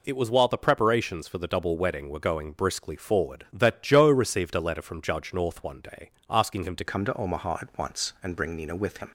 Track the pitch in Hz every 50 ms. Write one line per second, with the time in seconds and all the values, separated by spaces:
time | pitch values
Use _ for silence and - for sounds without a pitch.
0 | _ - 135 127 123 110 120 127 123 120 - - - 151 143 - 110 110 117 117
1 | 104 - 95 82 76 - - 90 85 82 - 90 82 87 82 82 92 90 85 76
2 | 73 71 71 76 - 95 82 78 76 76 73 - 95 92 - - - - 78 -
3 | - - 107 98 82 67 - - - _ - 98 120 113 - _ - - 139 143
4 | 151 151 143 127 110 - - 101 87 - - 90 82 85 80 78 - - 90 82
5 | - - 82 78 - - - 92 87 85 - - - 80 67 67 - - - -
6 | - _ _ _ _ - - 110 110 - - 101 87 90 87 - 98 - - 98
7 | 101 117 - - 107 90 85 82 - 87 80 - - - - - 78 - - -
8 | - - - _ - 92 85 82 82 80 82 80 78 76 85 92 104 90 - -
9 | - -